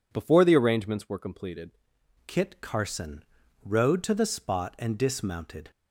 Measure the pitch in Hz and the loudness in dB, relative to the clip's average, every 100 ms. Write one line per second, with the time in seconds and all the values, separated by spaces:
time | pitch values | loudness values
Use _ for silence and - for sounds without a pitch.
0 | _ 107 - 165 175 156 117 113 98 107 | _ -8 4 6 8 6 6 0 -2 -8
1 | - 98 98 90 95 85 85 _ _ _ | -6 -10 -10 -10 -12 -10 -14 _ _ _
2 | _ _ - - 190 - - 110 104 - | _ _ -6 -4 -4 -8 -6 -4 -4 -6
3 | 80 73 _ _ _ _ 98 107 127 180 | -10 -14 _ _ _ _ 0 2 4 2
4 | - 214 220 - - 92 87 - 117 107 | 0 0 0 -4 -4 -4 -4 -6 -4 0
5 | 131 127 101 85 80 85 73 _ _ | -2 -2 -6 -6 -10 -16 -16 _ _